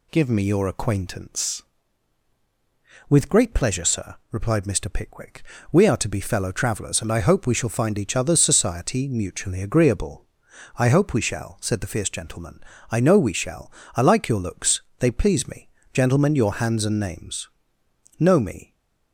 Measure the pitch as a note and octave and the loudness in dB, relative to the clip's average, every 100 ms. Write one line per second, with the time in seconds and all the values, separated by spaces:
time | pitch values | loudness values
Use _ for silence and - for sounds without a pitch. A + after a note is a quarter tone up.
0 | _ E3 C3+ A2 G2 G2+ F#2+ - - G2+ | _ 0 2 2 2 0 -2 -2 -2 -2
1 | F2+ - F#2+ - - - _ _ _ _ | -4 -12 -12 -8 -6 -8 _ _ _ _
2 | _ _ _ _ _ _ _ _ _ - | _ _ _ _ _ _ _ _ _ -20
3 | - C#3+ - G3+ B3+ - A#2 F2 - - | 2 2 4 2 2 0 -2 0 -2 -4
4 | - - _ A2 A2+ A2 G2 F#2+ - - | -8 -20 _ -6 -2 -2 -2 -6 -2 -4
5 | G#2 - - - - - - D#3 G#3 B2 | -4 -14 -20 -20 -20 -20 0 4 4 2
6 | G2+ G2+ - A2 F#2 - B2+ G#2+ - - | -2 -4 -2 -2 -2 -2 -2 -2 -4 -4
7 | A2 A2+ - F#3+ B2 A2+ A2+ - A2+ G#2 | 0 0 2 2 2 -2 -2 -2 -2 -4
8 | G2 C3 C3 E3 - - G2+ E2+ - B2+ | -2 -2 2 2 4 2 0 -6 -6 -4
9 | C#3 A#2+ F#2+ - G2+ F#2 G2 D#3 D#3 G2 | -4 -4 -4 -6 -8 -8 0 4 4 2
10 | D2+ D2+ _ _ _ - - - A#2+ D#3+ | -6 -12 _ _ _ -20 -18 0 4 4
11 | G#3 A#2 - E2+ - - - G#2+ G2 A2+ | 2 -2 -4 -8 -14 -12 -4 -4 -4 -6
12 | F#2+ - E2+ - E2+ - - - - A2+ | -6 -8 -12 -14 -16 -18 -20 -20 -6 2
13 | B2+ G#3 B2 E2 F2 E2 - - - - | 6 6 4 -2 -8 -10 -18 -20 -8 2
14 | C3+ A3 - G#2+ F2+ - - - _ _ | 4 4 0 -2 -4 -4 -2 -2 _ _
15 | B2+ - G#3 D#3+ - - _ _ _ - | -2 2 0 0 -4 -14 _ _ _ 0
16 | B2+ C#3 C#3+ D3+ G#2 - A#2 A2+ G#2+ G#2+ | 2 4 2 2 0 0 -2 0 0 -2
17 | G2 D#2+ - - - _ _ _ _ _ | -4 -8 -12 -14 -14 _ _ _ _ _
18 | _ _ D#3+ F3 F#2 - - _ _ _ | _ _ 4 4 2 -8 -18 _ _ _
19 | _ | _